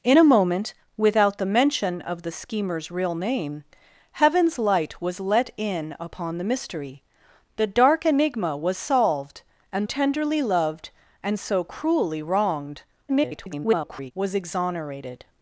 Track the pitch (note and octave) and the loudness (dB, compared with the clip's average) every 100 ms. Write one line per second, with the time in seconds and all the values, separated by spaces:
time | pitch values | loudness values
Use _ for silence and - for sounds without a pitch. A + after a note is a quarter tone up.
0 | A#3 D4 D#4 A#3 F3+ F3 G#3+ - _ - | 6 6 8 6 4 0 -4 -12 _ 0
1 | G#3+ G#3+ G3+ G3 F#3+ G#3+ C#4+ - F#3+ F3 | 2 4 2 2 0 4 2 2 -2 -4
2 | - F3 E3+ E3 - G#3+ G3 E3 D#3+ F3 | -6 -6 -6 -10 -6 -4 -2 -4 -4 -4
3 | F#3 E3+ F#3+ C4 D3 D3 - _ _ _ | -2 -2 -2 -2 -4 -8 -14 _ _ _
4 | _ - D4+ F4 E4+ C#4+ G#3 F#3+ D#3 - | _ 2 4 6 2 2 2 2 0 -4
5 | F3 F3+ F#3+ G#3+ B3+ - G#3+ F3+ D#3 D3 | -4 -4 0 0 0 -6 -4 -4 -6 -8
6 | E3 - E3 E3+ F#3+ B3+ - E3 C#3+ C#3 | -12 -8 -6 -4 -4 -4 -4 -10 -10 -14
7 | _ _ _ _ _ - G#3+ G#3+ C4 D#4+ | _ _ _ _ _ -4 0 4 6 6
8 | E4 C#4 D4+ A#3 E3+ D3 E3 F#3 - C4+ | 2 2 2 0 -4 -2 -2 -4 0 2
9 | G#3 C#3+ C#3 - _ _ _ G3 G#3 C#4 | 2 0 -6 -16 _ _ _ -6 -4 -2
10 | C#4 C#4+ D4+ D4+ B3 F3+ D#3 D#3+ - _ | -2 0 -2 -2 0 0 0 -4 -16 _
11 | _ _ G3 G#3 - F#3+ F3 - D#4 E4 | _ _ -6 -6 -2 -2 -2 -4 0 0
12 | F3+ D#3 D#3 F#3+ G#3 D3+ C#3+ C#3+ _ _ | 0 -4 -2 0 0 -2 -6 -14 _ _
13 | - C4+ D4 D3+ F#3+ D3 A3 F3+ D3 - | -2 0 0 -4 -10 -4 0 0 0 -10
14 | C3 F3+ G3 G3 E3+ F#3+ F3+ F3 D3+ C#3 | -10 -6 -4 -4 -4 -4 -4 -4 -8 -10
15 | C3 B2 - _ | -12 -14 -20 _